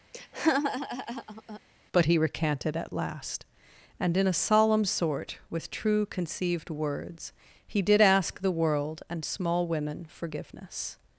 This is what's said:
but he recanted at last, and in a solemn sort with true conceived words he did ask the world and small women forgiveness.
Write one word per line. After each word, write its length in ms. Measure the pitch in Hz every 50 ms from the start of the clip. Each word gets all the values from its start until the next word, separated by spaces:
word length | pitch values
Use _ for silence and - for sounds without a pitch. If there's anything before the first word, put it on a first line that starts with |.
| _ _ - - - - - - - 311 277 277 294 262 - 262 285 - 240 269 240 - 247 262 - - 202 220 _ - 208 208 _ _ _ _ _ _
but 140 | - 180 165
he 120 | 151 170 160
recanted 580 | 160 156 - - 160 156 147 135 - 156 151
at 160 | 165 - -
last, 520 | 180 170 160 160 156 151 - - - - - _ _ _ - - - - - - _ _
and 180 | 185 175 165
in 100 | 185 196
a 60 | 190
solemn 520 | 180 - - - 214 214 220 220 220 220 214
sort 540 | - - - 175 156 147 143 190 - - - - _
with 200 | - 165 - -
true 360 | - - - 214 214 214 208
conceived 640 | - - 190 175 - - - 185 175 175 165 - -
words 640 | 156 147 156 147 143 151 - - 170 - - - - _ - - - - _
he 160 | - - 208
did 180 | 180 208 208 208
ask 400 | 214 190 190 196 185 - - -
the 100 | 185 190
world 500 | 175 165 165 156 151 147 143 151 160 156 - _
and 160 | 175 165 151
small 420 | - - - 180 170 170 175 175
women 380 | 165 165 151 147 151 147 175 170 156
forgiveness. 880 | - - - 160 151 151 156 - - - 196 - - - - - - _ _ _ _